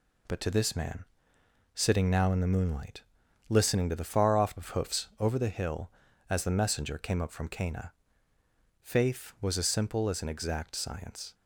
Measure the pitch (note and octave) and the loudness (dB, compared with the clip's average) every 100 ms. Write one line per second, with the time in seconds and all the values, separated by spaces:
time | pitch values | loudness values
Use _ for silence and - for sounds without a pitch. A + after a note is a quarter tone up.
0 | _ _ - F2 G2 G#2 A2 F2 D#2 E2 | _ _ -8 -4 0 2 0 -2 -6 -8
1 | - _ _ _ _ _ _ - - G2+ | -14 _ _ _ _ _ _ -2 2 4
2 | F#2 F#2 F#2 F#2 F2+ F#2+ F2+ C#2+ - - | 6 4 4 4 4 4 2 0 -6 -16
3 | _ _ _ _ _ A2 - G2 F2 E2 | _ _ _ _ _ 4 4 2 0 -2
4 | - G#2+ G#2+ G#2+ G#2 - - F2+ - - | 0 4 4 4 2 -2 -6 -4 -2 -6
5 | - _ A2 B2 A#2 - F2 D#2 E2+ _ | -8 _ 0 2 -2 -2 -4 -4 -8 _
6 | _ _ _ F#2 F2+ F#2 G#2+ - D2 D#2 | _ _ _ -2 2 2 2 0 -4 -6
7 | - F2+ D#2+ - E2+ - F2 - F2 _ | -2 -2 -2 -6 -8 -4 -4 -4 -10 _
8 | _ _ _ _ _ _ _ _ - B2 | _ _ _ _ _ _ _ _ -2 0
9 | B2+ B2+ - - G2 F2+ E2+ - G#2+ A2 | 2 -2 -14 -6 -2 0 0 0 -2 -2
10 | G#2+ F2 D#2+ D#2 E2 D#2+ D#2+ - - - | -2 -2 -6 -6 -4 -4 -6 -8 -8 -10
11 | - - - _ | -12 -14 -16 _